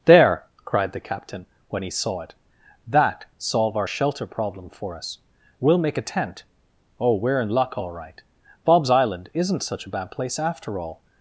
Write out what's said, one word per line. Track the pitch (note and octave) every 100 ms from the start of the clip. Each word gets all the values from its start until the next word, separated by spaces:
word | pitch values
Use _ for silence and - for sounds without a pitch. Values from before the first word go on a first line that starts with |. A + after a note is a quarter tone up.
"There!" | - E3+ B2 E2+ _ _
cried | - G#2+ F#2+
the | F#2+
captain, | - G2+ - F#2+ F2+ _ _
when | G2
he | F#2+
saw | - A2+ F#2
it. | E2 - _ _ _ _ -
"That | C#3+ B2+ - - _
solve | - A#2+ A2 G#2
our |
shelter | G2 - C#3 C#3+ G2
problem | - G#2 F#2+ F2+
for | - G2+
us. | E2+ - - _ _ _ _
We'll | C3 F3+
make | D#3 C3+
a |
tent. | - F#3+ A2 - - _ _ _ _ _
Oh, | A#2+
we're | G#2 A#2+ C3+
in | G#2+
luck, | A#2+ B2+ -
all | F2+
right. | E2+ D#2 - _ _ _ _
'Bob's | - E3+ C3
Island' | B2+ A#2+ F2+ F#2
isn't | D#3 F#3 D#3+
such | - - G2+
a |
bad | F#2+ F#2
place | - C3 -
after | D#3+ E3 - G2
all." | E2 - _ _